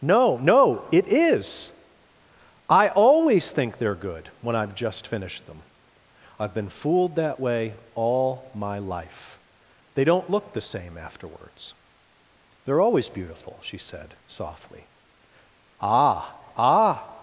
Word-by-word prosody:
"No, 205 - +4
no, 235 - +4
it 380 - +4
is! 335 -5 +2 1.0
I 210 - +7
always 245 - +5
think 125 -8 -3
they're 105 -4 -2
good 85 -6 -11
when 120 0 -3
I've 105 -3 -3
just 95 - -6
finished - - -9
them. - - -21 0.8
I've 105 -1 -6
been 105 -3 -6
fooled 175 - -1
that 155 -5 -2
way 115 -3 -3 0.2
all 130 +3 -2
my 100 -1 -7
life. 90 -4 -12 0.5
They 135 - +1
don't 175 +4 +2
look 205 +2 -3
the 110 - -6
same 90 -4 -9
afterwards." 80 -1 -15 0.9
"They're - - +2
always - - +2
beautiful," 90 -4 -14
she - - -11
said, - - -13
softly. - - -12 0.9
"Ah, - - +1 0.2
ah!" - - +3
130 Hz, 125 wpm, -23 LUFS, -, 1.0 s, I